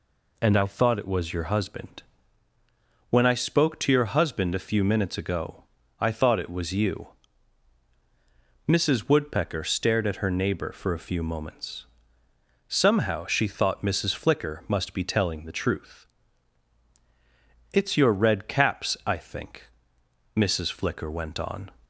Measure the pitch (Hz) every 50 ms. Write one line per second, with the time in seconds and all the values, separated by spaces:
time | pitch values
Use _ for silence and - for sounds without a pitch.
0 | _ _ _ _ _ _ _ _ - 107 101 104 98 95 - - 127 120 120 101
1 | - 92 95 92 85 80 87 85 80 80 104 107 98 - - - - - - -
2 | - _ _ _ _ _ _ _ _ _ _ _ _ _ _ _ _ _ _ _
3 | _ _ - 123 123 123 123 117 - - - 143 151 160 - - - - 131 127
4 | 117 98 98 147 170 147 - - 95 90 87 92 - - 107 104 98 98 107 110
5 | 101 - - - 82 - 90 85 80 - - - _ _ _ _ _ _ _ _
6 | 107 113 110 - 135 123 113 95 85 - 87 90 85 82 92 101 107 95 - -
7 | 85 - _ _ _ _ _ _ _ _ _ _ _ _ _ _ _ _ _ _
8 | _ _ _ _ _ _ _ _ _ _ _ _ _ - 160 170 - - 139 113
9 | - - 147 151 147 - - 98 85 - - 80 78 - - - - 113 113 113
10 | 104 107 98 - - 95 90 90 95 101 98 82 76 - - - - 98 87 80
11 | - - 90 85 82 82 82 78 78 78 - - - - - - - _ _ _
12 | _ _ _ _ _ _ _ _ _ _ _ _ _ _ - - - 196 226 208
13 | 120 95 82 80 87 - - - 110 98 - - 107 95 92 - - 101 95 -
14 | - 98 - - - 160 156 - - 80 78 - - - 107 95 - - _ 95
15 | 87 - - 107 95 87 80 78 82 82 - - - 123 95 - - - - -
16 | _ _ _ _ _ _ _ _ _ _ _ _ _ _ _ _ _ _ _ _
17 | _ _ _ _ _ _ _ _ _ _ _ _ _ _ - 196 196 - - 147
18 | 139 120 104 95 107 110 107 95 - - - 139 139 123 - - - - - -
19 | _ - 95 85 - - - 82 80 - - - - _ _ _ _ _ _ _
20 | _ _ _ _ _ _ _ 110 104 92 - - 90 - - - - 87 85 -
21 | 82 78 78 82 80 80 80 - 82 - - 98 98 92 - - _